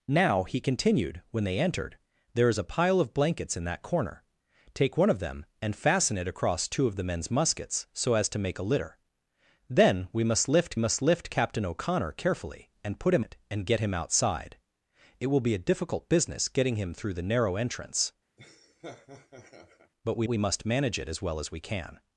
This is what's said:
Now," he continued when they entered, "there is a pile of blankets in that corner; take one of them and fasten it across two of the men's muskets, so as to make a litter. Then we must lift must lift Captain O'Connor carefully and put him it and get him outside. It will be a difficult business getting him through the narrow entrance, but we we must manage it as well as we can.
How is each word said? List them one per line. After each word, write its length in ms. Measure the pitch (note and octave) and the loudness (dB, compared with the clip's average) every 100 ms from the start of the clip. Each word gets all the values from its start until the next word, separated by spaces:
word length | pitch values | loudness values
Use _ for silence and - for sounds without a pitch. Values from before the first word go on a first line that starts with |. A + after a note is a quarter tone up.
| - | 2
Now," 360 | D3+ F3+ G2 | 2 4 2
he 160 | F#2 C3+ | 0 -2
continued 600 | C#3 B2 G#3+ F#3+ D2+ E2 _ | 0 2 4 4 2 -4 _
when 140 | A2+ | -2
they 160 | G2+ F#2+ | 0 0
entered, 400 | F3 - C2+ - _ _ _ | 0 -2 -6 -10 _ _ _
"there 160 | A#2 A#2+ | 2 4
is 80 | G#2+ | 4
a 120 | G2+ | -2
pile 300 | - F3+ F#3+ | 0 2 2
of 140 | C3 | 2
blankets 420 | - D3 E3+ F2 | 2 0 0 -4
in 100 | F#2 | -4
that 180 | E2+ F2 | -4 -6
corner; 400 | - E3+ G2+ - _ _ _ _ - | -2 -2 -2 -6 _ _ _ _ -20
take 240 | - B2 - | 0 0 4
one 140 | G3+ | 2
of 80 | G#2+ | 2
them 260 | E2+ C#2 - _ | -2 -6 -14 _
and 140 | G#2+ | -4
fasten 420 | G#2 D3 F#3 - G2+ | 0 2 2 2 0
it 100 | F2 | -4
across 400 | - A2+ E2+ - | 0 0 0 -2
two 200 | - B2+ | 0 0
of 80 | |
the 80 | F#2+ | 0
men's 260 | F2+ E2+ E2 | -2 -4 0
muskets, 560 | B2 D#3+ - A#2+ - - | 0 0 -2 -4 -6 -6
so 220 | - - | -4 0
as 120 | A2 G#2 | 2 2
to 100 | A2 | 0
make 180 | G2 F2 | -2 -2
a 60 | |
litter. 340 | F#2+ C#3 E2 - _ _ _ _ _ _ _ | 0 0 -2 -12 _ _ _ _ _ _ _
Then 380 | B2+ G#3 F#2 F2+ | 4 6 4 -2
we 120 | A2+ | 0
must 260 | A2+ A2 - | 2 2 4
lift 280 | D#3 E3 - | 2 2 0
must 260 | A2+ - | 0 2
lift 280 | C#3 E3+ - | 2 2 0
Captain 360 | - A#2 - F#2+ | -2 0 0 -4
O'Connor 460 | E2 - F3+ E2+ | -4 -2 -2 -2
carefully 580 | - F3+ E3+ D2+ - - _ | -2 -2 -2 -6 -12 -20 _
and 160 | G#2 G2+ | -8 -2
put 140 | F#3 | 2
him 120 | F3 | 2
it 180 | A2 - _ | 0 -8 _
and 160 | G#2 F#2+ | -6 0
get 140 | A2 | 2
him 120 | G#2 | 2
outside. 640 | F2+ D2+ - A2+ D#2 - - _ _ _ _ - _ | -2 0 0 0 -2 -8 -18 _ _ _ _ -20 _
It 60 | B2+ | 0
will 140 | C#3 | 2
be 140 | A#2+ | 2
a 140 | G2+ F2+ | 0 0
difficult 400 | F3+ F3+ G#2 _ | -2 -2 -6 _
business 400 | E3+ - D2 - | 2 2 -4 -2
getting 280 | - C3 G#2+ | 0 0 0
him 160 | F#2 | -4
through 200 | E2 G#2+ | -4 -6
the 100 | F2 | -4
narrow 320 | F2+ A#2+ G#2+ | 0 2 2
entrance, 580 | F#2 A#2+ - D2 - - _ _ _ - - _ _ E3 A#2+ - C3+ _ C3 - A2 - _ _ _ | 0 -4 -6 -8 -4 -4 _ _ _ -20 -20 _ _ -16 -16 -20 -20 _ -20 -20 -20 -20 _ _ _
but 140 | A#2 A2 | -4 -2
we 100 | A2 | 0
we 100 | A#2 | 0
must 300 | G2+ - A2 | 0 0 -2
manage 320 | B2 C#3 E2+ | 0 0 -4
it 100 | D#2+ | -6
as 140 | E2 | -4
well 160 | F#2 D#2 | -4 -4
as 120 | D2+ | -6
we 100 | E2 | -10
can. 380 | - G2+ D2 D2+ _ | -6 -8 -8 -16 _